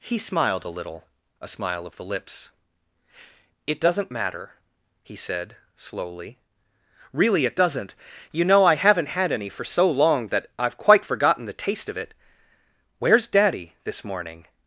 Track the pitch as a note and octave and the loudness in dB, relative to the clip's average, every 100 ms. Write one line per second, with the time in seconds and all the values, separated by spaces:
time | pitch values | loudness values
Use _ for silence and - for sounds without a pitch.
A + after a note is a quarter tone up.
0 | - A#3 - F3 B2 F#2+ F2 F2 E2 D#2+ | -4 -6 -2 0 0 0 -4 -8 -10 -12
1 | _ _ _ _ - - F#2+ F2 F2 - | _ _ _ _ -12 -6 -4 -4 -8 -12
2 | F#2+ G2 - - - _ _ _ _ _ | -8 -8 -8 -16 -16 _ _ _ _ _
3 | _ - - _ _ _ - D3+ E3 F3+ | _ -20 -20 _ _ _ -6 0 0 0
4 | - B2 F#2+ F2 F#2+ _ _ _ _ _ | -4 -4 -4 -6 -14 _ _ _ _ _
5 | - G#2 - F2+ F#2 - _ _ - G2+ | -16 -10 -6 -6 -6 -14 _ _ -10 -8
6 | F2+ F2 F2+ B2 _ _ _ _ _ _ | -8 -10 -14 -16 _ _ _ _ _ _
7 | - C3+ A3+ F#3 B2 - F3 C#3 G2 - | -10 0 2 2 0 2 2 0 -8 -16
8 | - - - D#3 F3 G3 F#3 D#3 G3 F#3+ | -20 -20 -8 -2 4 6 6 6 4 4
9 | D3 F3+ F#3 A#2+ G2+ - B2+ - F#3 C3 | 0 -4 -2 -2 -4 -8 -4 2 2 4
10 | D#3+ C#3+ A2 G2+ - - B2 - - G#3 | 4 2 0 -4 -4 -4 -4 0 6 6
11 | - A#2+ D3 - A2+ - - G#3+ - F#2 | 6 2 2 2 -4 -6 -6 -4 -6 -6
12 | F2+ _ _ _ _ _ _ _ _ _ | -8 _ _ _ _ _ _ _ _ _
13 | B2+ A3+ - G3 G#3 A2 E2+ _ - - | 0 0 2 2 2 -2 -12 _ -10 -8
14 | G#2 F#2+ E2+ E2 - _ | -8 -8 -8 -14 -20 _